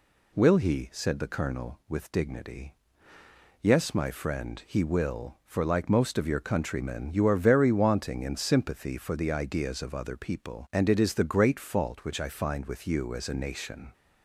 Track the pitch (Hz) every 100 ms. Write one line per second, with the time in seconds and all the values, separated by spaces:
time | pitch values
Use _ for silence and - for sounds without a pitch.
0 | _ _ _ - 131 190 95 67 64 -
1 | - 71 69 - 71 64 60 - _ 76
2 | - 95 73 62 - 58 71 _ _ _
3 | - - - - - _ 98 143 - -
4 | 69 - 80 69 60 58 - 107 80 87
5 | 73 58 87 - _ - 80 87 - 110
6 | 127 - 78 73 - 87 80 67 65 58
7 | 69 90 107 98 101 135 135 107 107 104
8 | - 64 67 71 - 139 - 67 69 64
9 | - 80 80 76 71 80 67 65 65 67
10 | 64 65 - 87 - 57 71 98 98 104
11 | 104 - 78 98 113 139 - 101 65 58
12 | 78 - 71 - 76 73 67 69 - 78
13 | 60 60 - 67 69 - - - - _
14 | _ _